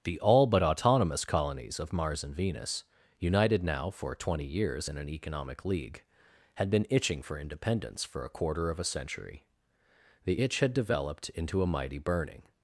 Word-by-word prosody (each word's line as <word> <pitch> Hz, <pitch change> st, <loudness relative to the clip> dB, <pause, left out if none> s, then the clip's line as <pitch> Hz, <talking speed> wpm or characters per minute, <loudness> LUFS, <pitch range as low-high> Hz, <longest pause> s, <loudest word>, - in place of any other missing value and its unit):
The -, -, -4 dB
all 135 Hz, +1 st, +8 dB
but 95 Hz, -5 st, +5 dB
autonomous 85 Hz, -, +4 dB
colonies 70 Hz, -3 st, -2 dB
of -, -, -7 dB
Mars 80 Hz, -6 st, -1 dB
and 70 Hz, +1 st, -9 dB
Venus, 90 Hz, 0 st, -3 dB, 0.3 s
united 100 Hz, +4 st, +4 dB
now 80 Hz, -6 st, -2 dB
for -, -, -7 dB
twenty 80 Hz, -6 st, -3 dB
years 70 Hz, -, -2 dB
in 75 Hz, +1 st, -6 dB
an 70 Hz, 0 st, -7 dB
economic 75 Hz, -4 st, -8 dB
league, -, -, -4 dB, 0.5 s
had 95 Hz, 0 st, 0 dB
been 105 Hz, 0 st, +4 dB
itching 130 Hz, -, +2 dB
for 75 Hz, +1 st, -8 dB
independence 75 Hz, +10 st, -3 dB
for -, -, -8 dB
a -, -, -9 dB
quarter 85 Hz, +1 st, -2 dB
of 80 Hz, -, -5 dB
a -, -, -4 dB
century. -, -, -5 dB, 0.8 s
The 90 Hz, +6 st, +1 dB
itch 130 Hz, +1 st, +2 dB
had 135 Hz, -3 st, +4 dB
developed 75 Hz, -, -1 dB
into 85 Hz, +4 st, -2 dB
a 90 Hz, -, +2 dB
mighty 70 Hz, -4 st, -3 dB
burning. 85 Hz, +1 st, -3 dB
85 Hz, 175 wpm, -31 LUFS, 75-100 Hz, 0.8 s, all